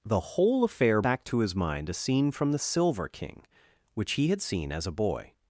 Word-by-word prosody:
The 110 -2 +1
whole 230 - +2
affair 120 - +3
back 125 0 +1
to 120 - -1
his 100 -4 0
mind 75 -4 -3
a - - -4
scene 135 +8 +1
from 145 +1 -1
"The 145 - 0
Silver 170 -2 +1
King," - - -13 0.5
which 105 - -2
he 145 +2 +2
had 200 +2 0
seen 80 - -4
as 80 +4 -4
a 95 - -5
boy. 100 +3 -3
120 Hz, 220 wpm, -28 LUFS, 95-145 Hz, 0.5 s, affair